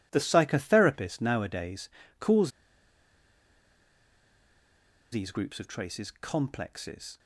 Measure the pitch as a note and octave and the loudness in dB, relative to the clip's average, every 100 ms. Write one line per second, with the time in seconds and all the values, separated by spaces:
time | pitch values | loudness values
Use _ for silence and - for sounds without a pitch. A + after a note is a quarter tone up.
0 | _ D3 - E3+ D3+ C#3+ - G#3+ F3+ - | _ -2 4 4 4 0 4 6 6 2
1 | F#2 - A2+ A#2 G2+ F#2 F2 F#2+ - - | -8 -4 -2 0 -2 -4 -6 -10 -16 -20
2 | - _ - G#3+ E3 _ _ _ _ _ | -20 _ 2 4 4 _ _ _ _ _
3 | _ _ _ _ _ _ _ _ _ _ | _ _ _ _ _ _ _ _ _ _
4 | _ _ _ _ _ _ _ _ _ _ | _ _ _ _ _ _ _ _ _ _
5 | _ A2+ F#2+ - - - G2 - F2+ - | _ -8 -6 -6 -6 -8 -12 -10 -8 -8
6 | G2+ _ - D#3+ C3+ - F2+ - - - | -12 _ -6 -4 -4 -6 -10 -10 -14 -14
7 | - - | -18 -18